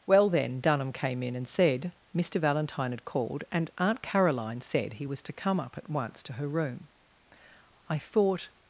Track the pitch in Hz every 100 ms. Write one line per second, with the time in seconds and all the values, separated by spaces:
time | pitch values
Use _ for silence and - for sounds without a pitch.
0 | - 196 208 170 123 127 160 147 131 -
1 | 135 127 123 123 127 - 175 131 175 -
2 | _ 165 170 185 156 147 151 - 127 120
3 | - 139 117 139 - 170 165 - 185 233
4 | - 196 180 127 110 120 - 147 104 107
5 | 139 135 - - 196 190 131 - - 147
6 | 113 - - 120 143 160 147 120 151 _
7 | _ _ _ - - - _ _ - 156
8 | - 220 196 180 - _